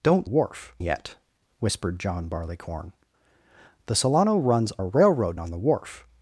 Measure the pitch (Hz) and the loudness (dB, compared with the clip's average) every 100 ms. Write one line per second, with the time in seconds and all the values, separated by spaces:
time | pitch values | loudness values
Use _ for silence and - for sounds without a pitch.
0 | - 185 95 143 131 - - _ 85 71 | 4 2 2 0 0 -6 -20 _ -4 -4
1 | - - _ _ _ _ 113 - 92 90 | -6 -20 _ _ _ _ -2 -2 -6 -4
2 | 101 87 82 82 82 85 - 80 87 _ | -6 -6 -6 -8 -8 -10 -10 -10 -12 _
3 | _ _ _ _ _ _ - _ - 117 | _ _ _ _ _ _ -20 _ -4 0
4 | 131 147 208 208 127 117 110 - 95 127 | 2 4 4 2 4 2 0 -4 -2 4
5 | 202 143 92 87 85 85 120 139 - - | 4 4 -2 -2 -8 -2 0 0 -2 -20
6 | - _ | -20 _